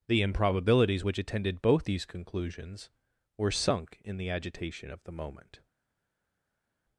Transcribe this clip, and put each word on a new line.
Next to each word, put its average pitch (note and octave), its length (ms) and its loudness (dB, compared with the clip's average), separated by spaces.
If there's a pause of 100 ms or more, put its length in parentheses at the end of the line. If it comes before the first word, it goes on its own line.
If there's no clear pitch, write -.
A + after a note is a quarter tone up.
The A2+ 160 6
improbabilities G2 800 4
which G2 140 0
attended F#2+ 440 -4
both C3+ 260 4
these F#2+ 200 -2
conclusions, F2+ 880 -8 (460)
were G#2 140 2
sunk - 540 -2
in G2 120 -6
the F#2 120 -4
agitation F2 640 -6
of - 140 -14
the F2+ 60 -14
moment. D#2 500 -12 (1400)